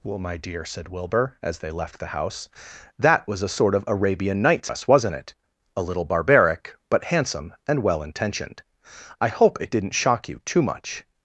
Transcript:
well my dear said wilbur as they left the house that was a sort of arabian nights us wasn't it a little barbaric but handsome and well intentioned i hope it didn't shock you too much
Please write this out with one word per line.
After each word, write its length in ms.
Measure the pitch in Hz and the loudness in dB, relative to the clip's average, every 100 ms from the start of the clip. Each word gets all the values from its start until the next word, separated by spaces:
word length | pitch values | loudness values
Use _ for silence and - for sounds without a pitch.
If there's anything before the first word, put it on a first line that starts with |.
well 140 | - 101 | -8 -6
my 180 | 90 | -6
dear 300 | 87 90 85 | -8 -8 -10
said 240 | 80 - 85 | -8 -12 -10
wilbur 480 | 90 90 113 131 _ | -8 0 0 0 _
as 160 | - 87 | -8 -6
they 100 | 80 | -8
left 300 | 82 80 - | -6 -8 -8
the 80 | 82 | -8
house 420 | 76 82 - - - - - - - | -4 -4 -6 -16 -18 -20 -20 -20 0
that 300 | 117 95 - | 2 2 0
was 160 | 98 | -4
a 40 | 98 | -4
sort 280 | - 107 | 2 2
of 80 | 101 | 2
arabian 560 | 104 101 98 92 95 98 | 0 0 0 0 -2 2
nights 300 | 131 165 - | 2 2 -2
us 200 | - - | -6 4
wasn't 260 | 139 104 | 4 4
it 220 | 69 - _ _ _ _ - | -6 -12 _ _ _ _ -6
a 60 | |
little 200 | 87 90 | -2 -2
barbaric 720 | 82 85 82 139 85 80 - - _ | 0 0 6 6 6 2 -10 -20 _
but 140 | 117 | 0
handsome 500 | - 170 131 82 78 - - | 2 -2 -2 -6 -10 -10 -2
and 160 | 147 | 0
well 180 | 98 82 | 2 0
intentioned 600 | 76 - 107 - - - _ _ - - - - | -4 -4 -4 -4 -10 -12 _ _ -20 -20 -20 -4
i 60 | 117 | -2
hope 340 | - 220 - | 4 4 4
it 80 | 92 | -2
didn't 220 | 117 95 | -2 -2
shock 360 | - 135 120 - | 0 0 0 -2
you 120 | 62 | -12
too 160 | - 180 | -2 0
much 400 | 120 - - - _ _ | 0 -4 -10 -14 _ _